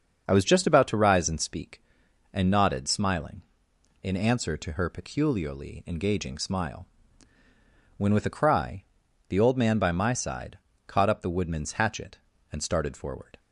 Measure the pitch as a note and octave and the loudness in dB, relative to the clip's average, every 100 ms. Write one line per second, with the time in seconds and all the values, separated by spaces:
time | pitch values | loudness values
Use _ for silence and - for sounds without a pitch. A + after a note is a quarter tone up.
0 | _ _ - G2 - F#3 F#3 D3+ B2+ G#2+ | _ _ 2 2 4 2 6 4 4 4
1 | G#2 F#2+ D#2+ D#2 - D#2+ - - _ _ | 6 4 2 -4 -6 -8 -10 -18 _ _
2 | _ _ _ G2 F#2 G2+ G2 C2 C#2 - | _ _ _ 0 4 4 4 2 -4 -2
3 | G2+ F2 D2+ F#2 - _ _ _ _ _ | 0 -2 -6 -16 -20 _ _ _ _ _
4 | F#2+ F#2 A2 A#2+ - D2+ - D2+ E2+ - | -4 0 0 0 -2 -6 -6 -4 -4 -6
5 | - - D#3 A2 D2 C#2 C#2+ D2+ - E2+ | -8 -2 0 0 -4 -8 -12 -14 -8 -4
6 | G2 G2+ C#2 B1+ - F#2+ E2 - - _ | -2 -2 -4 -10 -6 -4 -4 -8 -18 _
7 | _ _ _ _ _ _ _ _ _ - | _ _ _ _ _ _ _ _ _ -2
8 | G2+ G#2 G2 - D3+ G2 B1 G2 _ _ | 2 2 0 0 2 2 -2 -10 _ _
9 | _ _ _ F2+ A#2 B2+ A2+ A2 F#2 E2+ | _ _ _ 2 2 4 2 2 2 2
10 | G#2+ B2 - B1+ - - _ _ - G#2 | 0 -2 -6 -8 -12 -18 _ _ -4 0
11 | G2+ G#2 F#2+ F2 E2 D#2+ D2+ - A2 - | 2 0 -2 -2 -2 -4 -6 -2 -2 -4
12 | - - _ _ _ D#2 - E2+ D2 - | -14 -20 _ _ _ -10 -2 -2 -2 -8
13 | D2 C2 - - _ | -10 -10 -14 -20 _